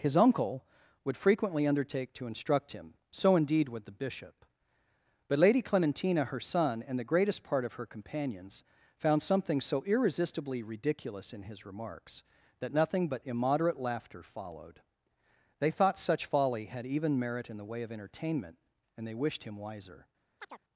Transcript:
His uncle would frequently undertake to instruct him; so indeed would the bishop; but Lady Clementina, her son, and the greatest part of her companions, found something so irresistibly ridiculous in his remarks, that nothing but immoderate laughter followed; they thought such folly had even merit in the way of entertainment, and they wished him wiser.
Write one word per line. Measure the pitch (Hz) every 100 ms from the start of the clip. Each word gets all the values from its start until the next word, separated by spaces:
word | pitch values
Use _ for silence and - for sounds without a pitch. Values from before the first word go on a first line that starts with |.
His | 147 151
uncle | 247 220 107 131 _ _ _ _
would | 139
frequently | 131 196 196 208 156 147
undertake | 143 135 139 131
to | -
instruct | 123 110 - 143 -
him; | 104 82 _ _
so | - 190
indeed | 180 143 156 143
would | 117
the | 104
bishop; | 98 135 - - _ _ _ _ _ _ _ _ _ _
but | 143
Lady | 185 247
Clementina, | - 196 160 139 185 170
her | 127 127
son, | - 180 151 113
and | 117 127
the | 117
greatest | 165 202 -
part | - 139
of | 120
her | -
companions, | 117 113 - 151 143 95 95 - _ _ _ _
found | 160 151
something | - 196 185 143
so | - 139
irresistibly | 190 226 233 147 175 - 139 127
ridiculous | 107 110 143 151 127 101 -
in | 107
his | 98 101 104
remarks, | 98 110 80 - - _ _ _ _
that | 127
nothing | 143 160 190 170
but | 127 135
immoderate | 120 127 147 170 156
laughter | 127 120 - 90
followed; | - - 92 80 82 87 _ _ _ _ _ _ _ _
they | 151
thought | - 196 -
such | - 160
folly | - 143 135 117
had | 104 123 123
even | 143 156 135
merit | 123 120 120
in | 107
the | 101
way | 117
of | 113
entertainment, | 110 98 - 160 156 85 82 _ _ _ -
and |
they | 113
wished | 110 151 -
him | 117
wiser. | 104 104 107 95 78 _ _ _ _ 415 285 _